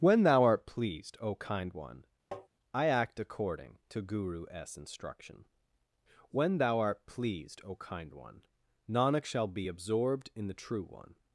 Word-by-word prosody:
When 205 +6 +9
Thou 135 -7 +9
art 115 -3 +7
pleased, 110 -10 -5
O 105 -3 -2
Kind 95 -3 -5
One, 70 -6 -13 0.7
I - - +2
act - - +3
according - - -5
to 110 - -5
Guru 95 -4 -5
s - - -10
instruction. 75 - -12 0.9
When 165 +7 +2
Thou 115 -3 +4
art 105 -1 0
pleased, 110 -10 -5
O - - -9
Kind 80 -6 -10
One, - - -18 0.5
Nanak 135 +6 +4
shall 115 -7 -1
be 95 0 -5
absorbed 110 +9 0
in 105 -2 -5
the 95 - -5
True 95 - -5
One. - - -19
110 Hz, 155 wpm, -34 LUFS, 95-125 Hz, 0.9 s, When